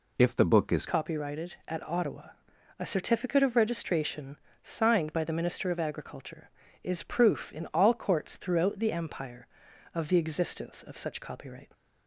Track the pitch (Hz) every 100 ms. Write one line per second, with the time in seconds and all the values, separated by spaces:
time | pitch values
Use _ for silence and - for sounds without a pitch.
0 | _ - 123 - 92 104 - 82 - 165
1 | - 156 143 147 175 - - 160 - 175
2 | 160 131 - - _ _ _ - 185 190
3 | - 233 233 277 269 233 214 240 - 165
4 | 151 - 135 147 _ _ - - 226 220
5 | 151 160 160 160 170 - 185 170 156 151
6 | - 135 - - - _ - _ 175 180
7 | - - 233 147 - - 170 160 208 233
8 | - 160 - - - 175 190 190 220 165
9 | 160 - 135 123 - _ - - - 165
10 | 151 180 156 147 - - 120 - - -
11 | 151 - - 131 135 127 - _ _ _